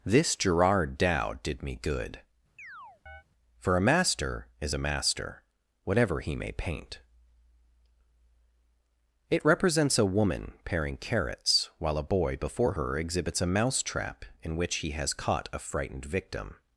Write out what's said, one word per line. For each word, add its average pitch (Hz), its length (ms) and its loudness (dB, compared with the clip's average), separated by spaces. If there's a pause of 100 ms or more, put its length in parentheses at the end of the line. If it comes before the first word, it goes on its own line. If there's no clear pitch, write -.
This 123 320 4
Gerard 87 600 4
Dow 65 460 2
did 73 180 -4
me 67 180 -6
good; 62 420 -4 (1400)
for 92 180 0
a 90 40 4
master 98 680 0 (120)
is 73 140 -4
a 71 60 0
master, - 680 -4 (400)
whatever 95 380 2
he 78 120 -4
may 60 200 -6
paint. - 480 -8 (2250)
It 165 140 0
represents 156 540 4
a 113 80 6
woman 90 480 2 (100)
paring 73 320 -2
carrots, - 840 0
while 78 200 0
a 76 60 -2
boy 73 340 2
before - 380 0
her 69 260 -2
exhibits 82 420 -2
a 90 60 2
mouse 107 340 2
trap - 460 -6 (160)
in 80 140 -4
which 87 200 -2
he 76 140 -4
has 73 220 -4
caught - 400 -2
a 67 80 -8
frightened 67 440 -6
victim. 69 520 -6 (200)